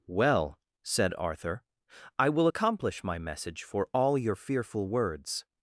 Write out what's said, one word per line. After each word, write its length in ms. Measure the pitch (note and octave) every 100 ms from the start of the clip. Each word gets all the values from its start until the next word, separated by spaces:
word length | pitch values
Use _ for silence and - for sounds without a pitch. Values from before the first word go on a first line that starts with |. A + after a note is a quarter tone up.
| -
"Well," 520 | F2+ C3+ A#2 D2+ - _ _
said 320 | - - F#2
Arthur, 480 | F2 E2+ D#2+ F2 F#2 _ _ _ - - -
"I 100 | C3+
will 180 | D3+
accomplish 580 | E3 - A3+ G#3+ G#2+ -
my 160 | F#2+ E2+
message 460 | E2 D2+ - D#2+
for 240 | - G#2 F#2+
all 240 | B2+ C3+ C#3+
your 200 | A2+ G2
fearful 500 | - C3+ A#2 G#2+ G2
words." 580 | A#2+ G#2 D2+ - - - _